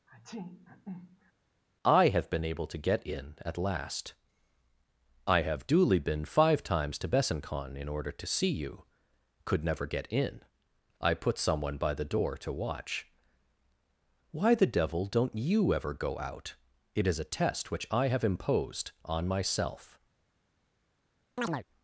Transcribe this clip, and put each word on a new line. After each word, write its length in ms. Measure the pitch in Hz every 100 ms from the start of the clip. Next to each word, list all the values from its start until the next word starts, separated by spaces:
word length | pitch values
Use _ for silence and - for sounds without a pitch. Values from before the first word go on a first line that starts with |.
| _ - - 233 175 175 - - - 180 - - _ _ _ _ _ _
I 260 | 117 160 170
have 180 | 90 -
been 160 | 82
able 220 | 80 78 78
to 100 | 82
get 300 | 92 104 -
in 300 | - 82 -
at 160 | 85 87
last. 580 | 95 82 69 - - - _ _ _ _ _ _ _ _ _ _ -
I 180 | 90
have 220 | 78 73 -
duly 320 | 170 160 90
been 280 | 76 76 78
five 360 | - 160 151
times 360 | - 82 73 -
to 100 | 82
Besancon 720 | 131 - 80 - 73 67 69
in 100 | 71
order 240 | 76 73
to 140 | - -
see 240 | - 185
you. 340 | 98 69 - - _ _ _ _ _ -
Could 180 | 87
never 220 | 82 80 78
get 200 | 73 -
in. 320 | 127 131 110 - _ _ _ _ _
I 140 | 85
put 240 | 82 - -
someone 400 | - 78 73 71
by 160 | 78
the 100 | 73
door 320 | 73 87 82 69
to 160 | -
watch. 580 | 73 117 - - - - _ _ _ _ _ _ _ _ _ _ _ _
Why 220 | 147 208
the 120 | 240 156
devil 400 | 95 80 85 98
don't 280 | 120 123
you 400 | 107 139 220 160
ever 200 | 78 73
go 260 | 71 73 69
out?"" 360 | 131 - - - _ _ _
It 120 | - 92
is 140 | 85
a 100 | 80
test 400 | - 170 - -
which 160 | - -
I 160 | 113 131
have 160 | 117
imposed 680 | 107 92 - 113 67 - - _
on 240 | - 80 87
myself." 720 | 95 95 - 80 53 - _ _ _ _ _ _ _ _ _ _ _ _ _ _ - 233 143 - _